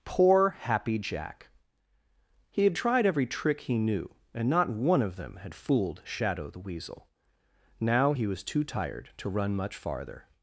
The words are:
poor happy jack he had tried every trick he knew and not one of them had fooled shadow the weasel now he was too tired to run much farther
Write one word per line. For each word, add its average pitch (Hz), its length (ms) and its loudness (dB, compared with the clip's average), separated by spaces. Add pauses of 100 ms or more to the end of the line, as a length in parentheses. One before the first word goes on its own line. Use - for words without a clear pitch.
poor 190 480 6
happy 113 460 0
jack - 520 -8 (1000)
he - 140 0
had 190 120 4
tried 240 300 2
every 151 200 4
trick 151 360 -2
he 120 160 0
knew 110 360 0 (200)
and 117 160 0
not 170 200 2
one 127 320 2
of 95 140 -2
them 67 220 -10
had 92 180 -12
fooled 98 480 0
shadow 87 460 -4
the 85 100 -14
weasel 92 480 -10 (720)
now 120 340 2
he 123 160 0
was 98 160 -4
too 151 220 -2
tired 76 540 -6
to 104 100 -6
run 101 260 0
much 95 220 -4
farther 67 520 -8 (140)